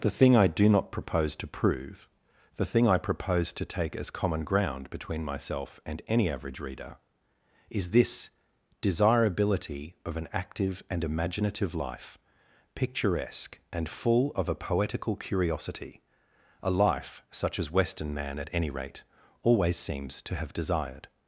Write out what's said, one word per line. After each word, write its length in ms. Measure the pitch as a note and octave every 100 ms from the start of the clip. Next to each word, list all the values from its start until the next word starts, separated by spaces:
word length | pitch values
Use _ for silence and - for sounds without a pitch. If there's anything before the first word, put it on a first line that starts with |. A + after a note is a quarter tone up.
The 80 | G#2
thing 260 | - C3
I 120 | B2 F#2+
do 200 | E2 G#2+
not 240 | G2+ -
propose 440 | - - E2+ D#2
to 100 | -
prove, 640 | D2+ - G#2+ C2+ C2+ - - _ _ _ _
the 100 | -
thing 220 | A#2 A#2 A#2+
I 100 | F#2
propose 560 | - F#2 - F2 E2+
to 120 | -
take 300 | - - E2
as 140 | D#2 D#2
common 340 | - F#2 D#2+
ground 460 | D#2 G2 F2+ C2+ C2+
between 340 | D2 - D#2+
myself 560 | D2+ C#2 - C#2+ C2+ -
and 160 | - D2+ -
any 200 | A#2 F#2
average 320 | C#2 C#2 C2+
reader, 380 | C#2 C2 B1 C2 _ _ _ _ _ _ _
is 220 | G#2 F2
this 380 | A2 - - - _ _ _ _ _
desirability 1160 | G2+ E2+ G#2 A#2 A2+ E2+ G#2 F#2+ - C#2+ D#2 _
of 100 | F2+
an 140 | D#2 D#2+
active 520 | F#2+ - - F#2+ F#2 -
and 140 | F2+
imaginative 720 | D#2+ D#2 F2+ F#2+ G#2 - F#2+
life, 420 | E2 C2+ B1 - - _ _ _ _ _
picturesque 840 | - B2+ - G#2 E2 C2+ - - - _
and 160 | E2+ D#2+
full 420 | - A#2+ A#2 C#3 -
of 100 | F2
a 80 |
poetical 640 | D#2+ - F2+ G#2 - - G2+
curiosity, 840 | - F#2+ F2 D#2 - - C2+ - _ _ _ _ _ _
a 80 | F#2
life 500 | F#2 G2+ C#2 - - _
such 300 | - E2+ -
as 100 | D2+
western 440 | F2 F2+ - D#2
man 260 | D2 C#2+ C#2
at 100 | D2
any 160 | E2+ D#2
rate 340 | C2+ C2+ - _ _ _ _
always 320 | A2+ A2+ F2
seems 460 | F2 - C#2+ C#2 -
to 140 | -
have 180 | E2+ D2
desired. 560 | - D#2+ E2 C2+ C2+ - _